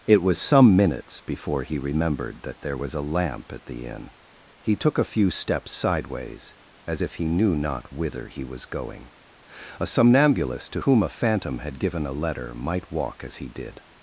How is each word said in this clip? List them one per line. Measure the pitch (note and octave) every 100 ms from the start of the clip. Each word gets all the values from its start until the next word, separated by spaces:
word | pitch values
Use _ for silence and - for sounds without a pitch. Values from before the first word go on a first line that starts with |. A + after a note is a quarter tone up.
| -
It | G#2
was | F#2 F2
some | - C#3 B2
minutes | F#2+ F#2+ B1 - -
before | - C#2+ - C#2
he | C2 D2+
remembered | C#2 D2+ E2 C2+ A#1 A1+
that | C2 -
there | D2
was | C2+ C#2
a | D2+
lamp | D2 E2+ E2+ A1 G1+
at | C2 -
the | A#1+
inn. | A#1+ G#1+ G1+ - _ _ _ _
He | - G#2
took | D3+ -
a |
few | A2 A2+ G2
steps | - - D#2 -
sideways, | - G#2 E2 - B1+ A#1+ A1 - - - - -
as | E2
if | E2+
he | - E2
knew | E2+ G#2+
not | D#2 D2 B1+ -
whither | C#2 D#2+ B1+ A1+
he | C#2+
was | B1+ B1+ -
going. | D2 A#1+ G1+ G#1+ _ - - - - - -
A | F#2
somnambulist, | - A#2+ B2+ D3 G#2 C2+ B1+ -
to | -
whom | C#3 B2+
a | E2
phantom | - A#2 A2 D2 B1
had | D2+ C2+
given | F#2+ F2 C#2
a |
letter, | C#2 D#2+ C#2 A#1+
might | A#1 C#2 F2+ -
walk | E2 B1 -
as | - -
he | B1+
did. | A1+ A1+ - - -